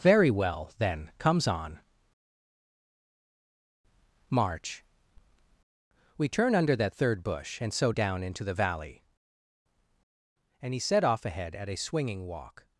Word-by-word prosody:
"Very 185 -4 +9
well, 90 -7 -2
then, 85 -8 -2
comes 160 +1 +4
on. 80 -2 -3 2.5
March. - - -1 1.3
We 150 -2 0
turn 235 +1 +3
under 155 -7 +4
that 115 - 0
third 115 -9 +1
bush - - -6
and 110 -3 -4
so 130 -4 +3
down 100 -5 -1
into 95 +3 -7
the 100 -1 -3
valley." 90 -6 -3 1.6
And 125 0 -6
he 125 - -4
set 205 - +3
off 115 -1 +2
ahead 90 0 -7
at 100 0 -9
a 95 - -5
swinging 110 - -3
walk. 85 -6 -13
105 Hz, 125 wpm, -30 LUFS, 90-140 Hz, 2.5 s, Very